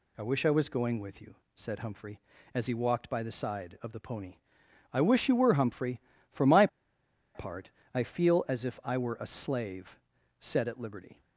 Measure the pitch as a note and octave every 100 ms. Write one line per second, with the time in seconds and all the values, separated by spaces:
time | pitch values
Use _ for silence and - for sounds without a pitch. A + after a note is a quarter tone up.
0 | _ - A2 C3+ D#3+ D3+ D3+ B2+ A#2+ A#2
1 | G2+ - G#2 - _ - - G#2 A2+ G2+
2 | G#2 G#2 _ - _ B2 A#2 A#2 A#2+ A#2+
3 | - A#2+ A2+ - A#2 G#2 F2+ F2+ A2+ A2
4 | - A2 F#2 - _ _ _ _ _ B2
5 | E3+ B3 - A#3+ B3+ D3 B2 - B2+ B2
6 | _ _ _ - C3+ E3+ G#3 _ _ _
7 | _ _ _ - F#2+ F2+ - _ _ B2+
8 | A#2 - E3+ E3+ - B2+ B2 - C3 B2+
9 | A#2+ A#2 A2 - - B2+ G#2+ F#2 F#2 -
10 | _ _ _ _ - C#3+ A#2 A2+ A2+ G2
11 | F2+ - _